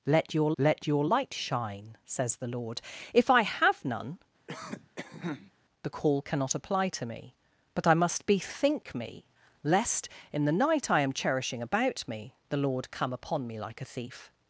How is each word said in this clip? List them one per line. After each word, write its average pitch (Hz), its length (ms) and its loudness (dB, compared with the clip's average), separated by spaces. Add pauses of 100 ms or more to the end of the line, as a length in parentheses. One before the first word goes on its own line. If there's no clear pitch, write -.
'Let 151 300 2
your 156 220 4
let 147 320 2
your 147 180 2
light 233 300 0
shine,' 110 680 -6
says 120 320 -2
the 127 100 -8
Lord: 120 340 -6 (320)
if 233 160 6
I 247 140 6
have 330 420 2
none, 120 340 -4 (1700)
the 143 60 -4
call 143 300 2
cannot 139 360 -4
apply 190 320 -2
to - 180 -6
me; 117 300 -12 (400)
but 175 100 0
I 165 80 8
must 170 320 2
bethink - 680 2
me, - 320 -8 (380)
lest, 185 460 2 (240)
in 147 140 2
the 151 120 2
night 294 320 2
I 165 120 6
am 135 100 0
cherishing 131 500 -2
about 220 460 -2
me, 110 260 -10 (160)
the 147 60 -2
Lord 135 340 0
come 127 220 -4
upon 135 340 -6
me 113 140 -8
like 107 200 -10
a 131 80 -10
thief. - 440 -12 (180)